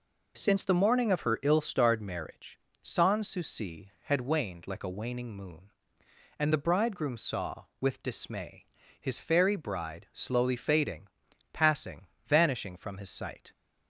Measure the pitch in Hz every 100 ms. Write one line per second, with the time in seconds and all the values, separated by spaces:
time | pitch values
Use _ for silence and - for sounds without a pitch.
0 | _ _ _ - - 196 - 180 202 247
1 | 233 185 120 113 143 156 - - 120 113
2 | 98 87 80 - - - _ _ - -
3 | 175 214 208 185 165 - 98 82 101 _
4 | - 139 123 156 104 87 90 95 95 92
5 | 120 123 123 98 95 82 95 _ _ _
6 | _ _ _ _ 151 151 156 185 226 190
7 | 151 117 - 104 87 - - _ 131 -
8 | 127 - - 104 90 - _ _ _ _
9 | 139 127 - 165 190 202 110 92 82 82
10 | - - - 127 127 123 - 156 123 80
11 | - _ _ _ _ - 156 151 98 76
12 | - _ _ 151 165 127 98 90 107 92
13 | 98 - 92 - - _ _ _